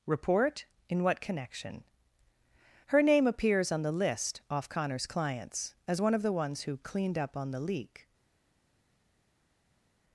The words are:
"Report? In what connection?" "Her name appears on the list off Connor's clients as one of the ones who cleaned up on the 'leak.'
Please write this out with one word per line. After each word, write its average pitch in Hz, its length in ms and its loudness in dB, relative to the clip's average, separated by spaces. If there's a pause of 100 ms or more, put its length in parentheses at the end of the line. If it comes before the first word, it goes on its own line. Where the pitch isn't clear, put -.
"Report? 185 600 0 (240)
In 180 140 0
what 180 180 0
connection?" 117 640 -8 (1040)
"Her 294 160 6
name 294 260 8
appears 202 440 2
on 156 100 0
the 151 100 0
list 165 580 -2
off 147 180 -4
Connor's 139 380 -4
clients 139 680 -6 (120)
as 180 160 0
one 214 140 2
of 214 80 0
the 214 100 0
ones 147 300 -2
who 143 160 -4
cleaned 190 400 -4
up 143 180 -4
on 139 140 -4
the 131 100 -6
'leak.' 165 480 -6 (2000)